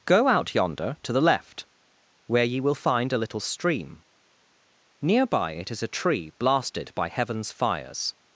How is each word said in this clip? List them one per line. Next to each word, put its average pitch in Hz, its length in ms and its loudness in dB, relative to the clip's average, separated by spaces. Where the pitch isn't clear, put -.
"Go 214 220 6
out 208 280 2
yonder 92 480 0
to 120 100 -4
the 131 80 4
left, 151 440 0
where 120 180 2
ye 123 160 0
will 143 160 2
find 127 380 0
a 127 40 0
little 110 220 -4
stream; 90 640 -4
near 214 240 4
by 98 280 0
it 87 180 -8
is 113 120 -4
a 113 40 -4
tree 95 520 -2
blasted 123 560 0
by 85 120 0
Heaven's 110 440 -4
fires. 82 640 -4